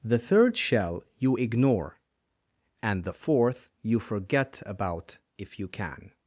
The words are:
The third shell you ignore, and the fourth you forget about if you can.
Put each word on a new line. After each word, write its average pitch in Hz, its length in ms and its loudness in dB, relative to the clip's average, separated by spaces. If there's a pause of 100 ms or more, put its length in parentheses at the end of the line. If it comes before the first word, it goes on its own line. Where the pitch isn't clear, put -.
The 113 140 2
third 214 400 4
shell - 460 0 (160)
you 131 180 2
ignore, 117 640 2 (800)
and 98 220 -2
the 90 80 -4
fourth 127 560 0 (140)
you 113 160 0
forget 110 680 -4
about 92 540 -8 (200)
if - 200 -14
you 98 80 -8
can. 92 460 -12 (160)